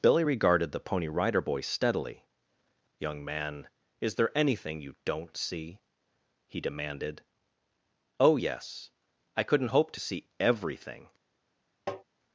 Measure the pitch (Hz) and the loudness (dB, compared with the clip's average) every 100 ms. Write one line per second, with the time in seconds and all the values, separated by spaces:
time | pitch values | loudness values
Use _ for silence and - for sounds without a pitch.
0 | 139 156 156 123 92 87 82 76 - 92 | 6 6 2 4 4 4 2 -4 -2 -2
1 | 80 78 101 101 73 69 - - 123 95 | 0 0 2 0 0 -4 -4 -2 0 0
2 | 64 - _ _ _ _ _ _ _ _ | -4 -12 _ _ _ _ _ _ _ _
3 | 78 76 71 76 76 73 71 _ _ _ | -6 -6 -6 -6 -6 -8 -16 _ _ _
4 | 113 113 117 143 151 113 - 78 69 - | -4 0 0 2 0 0 -6 -8 -10 -8
5 | - 78 85 - - 85 80 98 _ _ | -4 -4 -6 -10 -8 -8 -10 -14 _ _
6 | _ _ _ _ _ - 73 73 73 71 | _ _ _ _ _ -8 -6 -6 -8 -6
7 | 76 76 _ _ _ _ _ _ _ _ | -8 -10 _ _ _ _ _ _ _ _
8 | _ _ 143 147 80 62 - - - _ | _ _ 4 4 0 -4 -10 -16 -18 _
9 | _ _ _ - 110 143 120 135 160 - | _ _ _ -4 2 2 6 4 2 -4
10 | - 90 _ _ 104 113 87 65 - 57 | -8 -8 _ _ 2 4 -2 -6 -12 -16
11 | - _ _ _ _ _ _ _ - - | -18 _ _ _ _ _ _ _ -10 -10
12 | _ _ _ | _ _ _